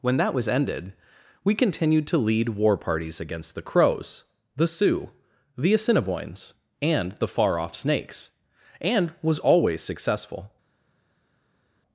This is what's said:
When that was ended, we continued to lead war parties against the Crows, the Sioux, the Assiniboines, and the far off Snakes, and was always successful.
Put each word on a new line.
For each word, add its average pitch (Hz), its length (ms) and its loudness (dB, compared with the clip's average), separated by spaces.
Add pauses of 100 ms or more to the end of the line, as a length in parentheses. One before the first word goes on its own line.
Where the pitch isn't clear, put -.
When 123 160 0
that 190 160 0
was 117 160 0
ended, 98 440 -2 (500)
we 208 120 2
continued 156 520 2
to 175 100 0
lead 113 320 2
war 107 260 4
parties 82 440 -4
against 82 360 -8
the 85 60 -8
Crows, - 640 0 (300)
the 156 120 0
Sioux, 160 440 0 (460)
the 160 160 2
Assiniboines, 95 800 -2 (280)
and 123 320 0
the - 140 -2
far 98 320 0
off 82 160 -6
Snakes, - 560 -4 (480)
and 180 420 0
was 156 180 0
always 120 420 4
successful. 98 680 -6 (1400)